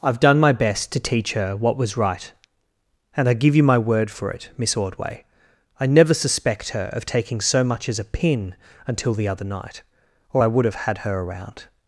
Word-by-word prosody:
I've 130 -4 0
done 140 +2 +7
my 150 -1 +7
best 105 -5 -1
to - - -1
teach 115 -2 -2
her 100 -2 -3
what 115 +5 0
was 120 -6 -2
right; 95 -5 -2 0.8
and 140 -4 +2
I - - +5
give 145 +5 +3
you 155 - +7
my 130 -3 +6
word 110 -2 +1
for - - -7
it, - - -12
Miss 115 -3 0
Ordway, 95 -4 -6 0.5
I 135 - -1
never 160 +4 +7
suspect - - -1
her - - -5
of - - -6
taking 120 -2 -3
so 130 +5 +3
much 120 -2 -3
as 115 -3 -3
a - - -5
pin 105 - -2 0.3
until 120 -1 -2
the 105 -1 -3
other 95 0 -5
night, 100 -1 -10 0.5
or - - +4
I 115 - +5
would 120 +2 +2
have 110 - 0
had 110 -3 -4
her 100 -4 -4
around." 90 +1 -11
115 Hz, 210 wpm, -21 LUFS, 100-130 Hz, 0.8 s, done